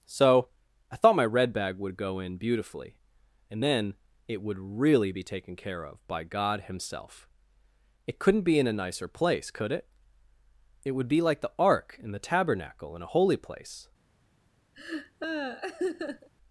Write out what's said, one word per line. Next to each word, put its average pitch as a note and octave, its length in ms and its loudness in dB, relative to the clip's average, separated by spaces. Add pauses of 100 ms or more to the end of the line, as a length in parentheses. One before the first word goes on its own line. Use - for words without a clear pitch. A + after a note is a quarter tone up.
So B2+ 440 6 (420)
I C3 40 -14
thought A3 200 8
my C#3 100 4
red A#2+ 280 2
bag G2 240 -2
would F#2+ 200 -6
go F#2+ 220 -4
in F#2 180 -6
beautifully, G#2+ 600 -4 (520)
and A2 160 -4
then A2+ 320 0 (320)
it G#2+ 140 -6
would G2+ 180 -6
really G#2 540 2
be F2+ 120 -8
taken F#2 340 -10
care F2+ 280 -10
of D2 140 -16 (100)
by E2 160 -6
God G#2 380 -4
Himself. - 640 -12 (800)
It - 120 -10
couldn't G3+ 240 4
be E3+ 160 4
in C3 100 4
a A2+ 40 2
nicer F#2 360 -6
place, - 420 -2
could A2 220 -4
it? - 160 -6 (960)
It C#3 80 -4
would C3 160 -2
be D3+ 120 4
like E3 200 2
the - 180 -4
ark E3+ 440 2
in G#2+ 100 -10
the G2+ 80 -8
tabernacle G2+ 760 -2
in E2+ 80 -12
a E2+ 60 -12
holy F3+ 320 4
place. - 500 -16 (2750)